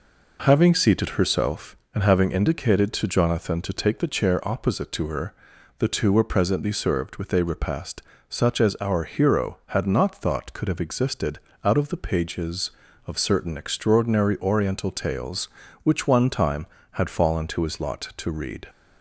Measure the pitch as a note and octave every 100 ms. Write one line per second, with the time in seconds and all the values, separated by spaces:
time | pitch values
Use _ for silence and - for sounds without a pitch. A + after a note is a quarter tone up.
0 | _ _ _ - C3+ C#3+ F3 E3+ A#2 F2+
1 | E2+ - F#2 - B1 D#2 - - _ A2
2 | G2+ F#2 F#2+ F#2 G2+ E3 A#2+ G2 G2+ -
3 | G2+ F#2 E2+ E2+ - E2+ - F#2+ G#2+ A2+
4 | C#3 - G2 F2+ - A#2+ - - F2 -
5 | D#2 D2+ F2 _ - - - _ - -
6 | G#2 G#2 A2 G2+ F2+ F#2 G2 G#2 F#2+ C2+
7 | C2+ - - F#2 E2+ D2+ - C#2+ F2 -
8 | - _ _ - A#2+ - A2 - G2+ F2+
9 | D#2 - D3 E2 G#1+ - _ G2 F#2+ G#2
10 | F#3+ - F2 C2 - - F#2+ F2 E2 -
11 | C3+ - D#2 D2 _ _ G2+ B2+ D3 F3
12 | - F2+ E2+ - E2 F2+ - _ - _
13 | - - - G2 E2+ D2 - - A2 A2
14 | A#2 A2 G#2 G2+ F#2+ G#2+ G2 F#2+ G2 -
15 | E2+ C2 B1 F#2 - - - - D#3 D#3
16 | - B2 B2+ - D#2+ D2 D#2 - _ -
17 | F#2 - E2 D#2+ D#2 - D#2+ - D2 -
18 | - - E2+ D#2 C2+ G#1+ - _ _ _